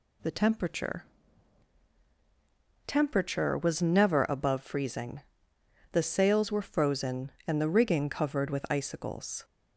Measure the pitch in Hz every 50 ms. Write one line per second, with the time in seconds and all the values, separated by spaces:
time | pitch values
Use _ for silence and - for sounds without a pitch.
0 | _ _ _ _ - 170 - - 208 226 220 220 190 160 - - - - - 170
1 | - _ _ _ _ _ _ _ _ _ _ _ _ _ _ _ _ _ _ _
2 | _ _ _ _ _ _ _ _ _ _ _ _ _ _ _ _ _ - - 285
3 | 302 285 - 196 185 - - - 156 147 135 143 160 170 160 - 175 165 170 190
4 | 208 196 165 143 - - 143 131 143 139 135 131 - - - 143 139 123 - 135
5 | 120 120 139 139 - _ _ _ _ _ _ _ _ _ _ _ _ _ - 175
6 | 160 - - - 190 196 208 214 214 - 208 208 196 - - 170 151 143 143 131
7 | - 131 127 127 131 139 _ _ _ - 156 151 151 156 165 220 240 - 180 143
8 | 143 143 - - 160 139 - 143 139 139 139 139 - - 143 143 - - - -
9 | - 117 - - - - - - - _ _ _ _ _ _